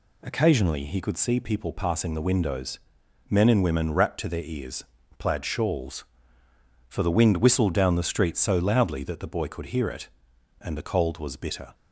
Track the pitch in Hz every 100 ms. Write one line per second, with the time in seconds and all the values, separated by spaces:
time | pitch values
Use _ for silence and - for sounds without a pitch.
0 | _ _ - - 160 131 90 73 71 95
1 | 101 90 - 123 - 104 85 - 92 80
2 | 85 78 82 92 76 65 65 - _ _
3 | _ _ _ 101 113 107 90 82 80 78
4 | 98 - 87 85 78 78 64 - - _
5 | _ - 90 76 - - 107 73 65 -
6 | - _ _ _ _ _ _ _ _ -
7 | 85 92 117 87 123 - 104 87 92 87
8 | 85 - 90 - - 92 92 123 98 69
9 | 71 76 78 87 76 - 85 123 101 -
10 | - _ _ _ _ _ 90 76 - 92
11 | 82 80 73 67 78 - - _ _